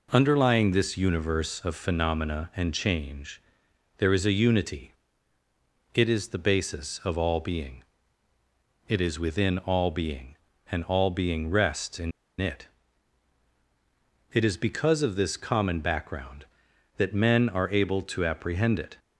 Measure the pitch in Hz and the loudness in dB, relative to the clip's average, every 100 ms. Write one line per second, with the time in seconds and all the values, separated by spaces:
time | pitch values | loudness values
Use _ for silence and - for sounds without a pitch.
0 | _ 123 139 147 127 117 104 92 92 - | _ 4 6 4 6 6 4 2 0 0
1 | 95 85 80 80 80 - 90 82 - 82 | 2 2 0 -2 -2 -4 -6 -4 -2 0
2 | 82 80 78 76 82 - 87 76 110 85 | 0 0 -2 -4 -6 -4 -4 0 0 -2
3 | 71 71 69 - _ _ _ _ _ - | -4 -12 -14 -18 _ _ _ _ _ -2
4 | 95 95 104 98 120 110 87 - - _ | 2 2 2 2 4 4 0 -10 -14 _
5 | _ _ _ _ _ _ _ _ _ - | _ _ _ _ _ _ _ _ _ 2
6 | 113 110 - 95 101 98 - - 73 - | 2 2 -2 -2 2 2 0 -8 -10 -6
7 | 92 82 82 82 85 85 69 64 _ _ | -4 0 0 0 -2 -6 -6 -14 _ _
8 | _ _ _ _ _ _ _ _ _ 104 | _ _ _ _ _ _ _ _ _ 0
9 | 87 80 82 90 98 87 - 92 90 85 | 0 0 -4 0 0 0 0 0 0 -2
10 | 80 69 65 _ _ _ - 87 82 92 | -4 -6 -12 _ _ _ -8 -6 0 2
11 | 95 92 90 80 80 101 92 - - - | 2 0 -2 -2 0 2 0 -2 -10 -8
12 | 82 - _ - 92 - - _ _ _ | -8 -8 _ -6 -6 -6 -20 _ _ _
13 | _ _ _ _ _ _ _ _ _ _ | _ _ _ _ _ _ _ _ _ _
14 | _ _ _ 120 110 92 110 - 156 156 | _ _ _ 0 0 0 -4 0 0 2
15 | 139 95 95 - - 113 98 85 82 78 | 0 0 -2 -2 0 0 2 0 -2 -2
16 | - 76 67 69 - _ _ _ _ - | -4 -12 -12 -16 -20 _ _ _ _ -2
17 | 95 101 113 117 120 92 92 101 95 95 | -2 2 4 4 2 0 0 0 0 -2
18 | 92 - 85 78 - 87 117 98 - - | -4 -2 -2 -2 -4 0 0 0 -4 -16
19 | _ | _